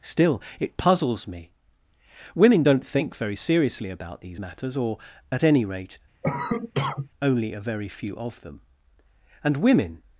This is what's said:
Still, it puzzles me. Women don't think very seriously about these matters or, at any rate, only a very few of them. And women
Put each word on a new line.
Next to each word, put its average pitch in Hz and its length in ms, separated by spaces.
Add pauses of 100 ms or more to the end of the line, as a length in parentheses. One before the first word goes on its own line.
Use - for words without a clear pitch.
Still, 156 400 (180)
it - 180
puzzles 151 500
me. 87 240 (840)
Women 196 280
don't 139 240
think 139 300
very 104 200
seriously 139 540
about 87 320
these 90 200
matters 123 380
or, 117 220 (320)
at 131 120
any 151 220
rate, 95 340 (1200)
only 120 300
a 104 80
very 104 280
few - 300
of 117 220
them. 71 200 (840)
And 147 140
women 143 460 (160)